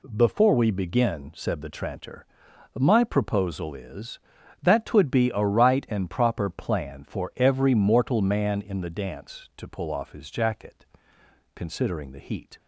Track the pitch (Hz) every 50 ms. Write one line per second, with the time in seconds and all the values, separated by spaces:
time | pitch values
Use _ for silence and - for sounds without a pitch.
0 | - 127 110 107 120 117 - - 214 214 156 120 117 113 98 95 95 87 90 123
1 | 123 104 - 73 69 73 - - - 107 90 80 71 78 - - 98 78 71 82
2 | - - - 82 - _ _ _ _ - - - - _ _ 127 127 156 208 233
3 | 240 - - 143 110 - - 101 95 87 78 - 87 78 71 65 62 64 73 92
4 | 117 120 - - _ _ _ _ _ - - _ - 170 202 233 - - - 220
5 | 175 131 139 131 123 123 - 101 104 101 101 110 120 127 131 139 - - 110 101
6 | 92 87 - - 120 117 113 - 104 95 - - - - 113 92 76 69 67 69
7 | 69 _ - 101 90 - _ - 123 135 131 135 135 135 127 110 98 101 110 123
8 | 117 - 127 113 98 95 101 107 104 104 101 101 101 101 98 95 87 87 85 104
9 | 98 95 78 71 - - - - - _ _ - - - - - 90 78 76 71
10 | 67 - - 73 73 - - 120 113 113 110 _ - - _ _ - _ - _
11 | _ _ _ _ _ _ _ _ _ _ _ - 90 82 - - 131 104 87 78
12 | 73 67 67 73 - - 113 82 - _ - _ _